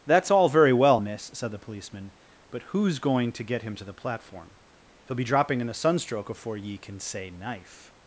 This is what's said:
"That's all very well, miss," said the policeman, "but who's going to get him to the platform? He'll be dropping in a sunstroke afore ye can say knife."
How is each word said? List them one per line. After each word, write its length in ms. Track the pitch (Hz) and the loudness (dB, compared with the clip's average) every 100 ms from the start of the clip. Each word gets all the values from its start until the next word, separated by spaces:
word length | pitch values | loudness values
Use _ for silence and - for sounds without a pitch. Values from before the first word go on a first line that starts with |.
"That's 260 | 139 170 - | 4 2 4
all 180 | 196 175 | 4 6
very 240 | 151 143 | 6 6
well, 260 | 123 139 120 | 8 6 6
miss," 320 | 104 104 - | 2 -8 -12
said 180 | - 117 | -10 -8
the 60 | 104 | -8
policeman, 540 | - 104 - 104 98 _ - _ _ | -12 -14 -12 -14 -16 _ -20 _ _
"but 140 | 127 | -14
who's 360 | - 190 208 147 | -4 0 0 2
going 320 | 143 127 120 | 2 2 0
to 100 | - | -4
get 180 | 113 120 | -6 -6
him 140 | 107 101 | -6 -10
to 80 | |
the 100 | 101 | -12
platform? 580 | 98 131 113 - 92 80 - _ _ _ _ - | -10 -8 -8 -10 -18 -18 -20 _ _ _ _ -8
He'll 100 | 123 | -6
be 80 | |
dropping 360 | 120 139 143 127 | 2 2 2 0
in 100 | 120 | -2
a 40 | |
sunstroke 560 | 107 160 170 - 110 101 | 0 0 0 -2 -8 -6
afore 280 | 110 117 107 | -8 -8 -8
ye 200 | 101 98 | -8 -10
can 220 | - 98 | -12 -12
say 300 | - 104 95 | -10 -10 -10
knife." 640 | 90 107 113 - - - _ | -12 -10 -10 -14 -20 -20 _